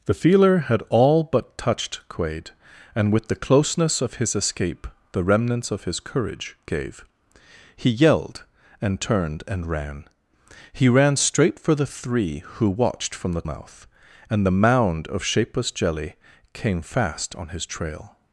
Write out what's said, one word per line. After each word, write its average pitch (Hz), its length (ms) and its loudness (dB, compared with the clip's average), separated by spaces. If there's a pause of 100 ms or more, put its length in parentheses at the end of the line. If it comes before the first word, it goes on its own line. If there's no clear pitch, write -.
The 104 100 0
feeler 190 440 6
had 120 300 0
all 143 340 4
but - 360 -2
touched - 500 -4
Quade, 78 400 -6 (460)
and 104 180 2
with 110 140 0
the 98 80 0
closeness 151 640 2
of 123 140 -4
his - 200 -2
escape, 92 520 -4 (240)
the 95 120 -2
remnants 117 460 0
of 104 140 -6
his 90 160 -6
courage - 680 -8
gave. 69 400 -8 (720)
He - 160 0
yelled, 113 540 2 (360)
and 98 180 -2
turned 82 480 -2
and 90 200 -6
ran. 73 380 -6 (680)
He 131 160 4
ran 139 280 4
straight - 420 2
for 160 160 2
the 143 100 -2
three 110 540 -4
who - 300 -2
watched 104 440 -2
from 92 200 -6
the 85 100 -4
mouth, - 440 -14 (440)
and 104 160 2
the 92 40 4
mound 98 580 2
of - 160 -6
shapeless - 460 -2
jelly 78 440 -4 (400)
came 92 260 -2
fast - 540 -6
on 85 140 -12
his 85 180 -10
trail. - 520 -10 (140)